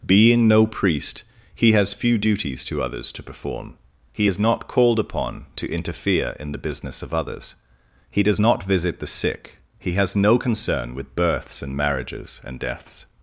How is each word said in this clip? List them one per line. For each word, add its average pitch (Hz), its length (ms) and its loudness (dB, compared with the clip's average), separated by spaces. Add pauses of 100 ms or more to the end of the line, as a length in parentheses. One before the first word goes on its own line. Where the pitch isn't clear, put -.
Being 113 420 6
no 110 180 6
priest, - 580 -2 (320)
he 113 180 4
has 101 200 4
few 120 240 0
duties 101 480 -2
to 73 160 -4
others 62 320 -4
to - 100 -12
perform; 58 520 -8 (360)
he 104 160 0
is 95 140 2
not 107 280 0
called 120 320 4
upon 60 460 -4 (120)
to - 140 -6
interfere 82 680 -2
in 73 140 -8
the 67 60 -8
business - 440 -6
of 67 100 -8
others. 71 420 -6 (560)
He 104 120 0
does 98 180 2
not 110 240 2
visit 90 380 0
the 76 60 -4
sick; - 520 -2 (200)
he 90 140 -4
has 95 220 0
no 104 240 4
concern 80 580 -2
with 67 220 -10
births 82 460 -2
and 67 140 -6
marriages 65 680 -4
and 64 140 -10
deaths. - 480 -8 (160)